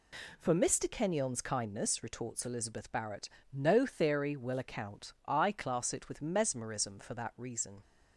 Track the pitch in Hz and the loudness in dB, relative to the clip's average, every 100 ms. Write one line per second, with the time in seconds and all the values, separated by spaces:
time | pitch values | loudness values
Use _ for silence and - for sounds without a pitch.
0 | _ - - - - 170 339 - 370 - | _ -14 -14 -2 2 6 6 4 0 0
1 | 202 156 131 123 - 131 113 104 208 - | 0 2 0 -2 0 0 0 -2 -2 -2
2 | 120 - 117 - 123 120 113 110 - 123 | -4 -6 -6 -4 -4 -4 -4 -8 -4 -4
3 | 110 101 - - _ 139 143 220 269 - | -4 -8 -10 -16 _ 2 6 8 6 2
4 | 156 147 143 147 120 131 - - 104 101 | 4 4 0 -2 -2 -2 -4 -6 -6 -8
5 | - - - 143 185 202 139 123 - 131 | -16 -14 0 4 4 2 -2 -2 -2 -6
6 | - - 151 196 220 127 110 107 104 98 | -8 -6 0 2 2 0 -6 -4 -4 -6
7 | - 120 113 - 127 117 - 98 - _ | -10 -6 -6 -6 -8 -6 -6 -8 -20 _
8 | _ | _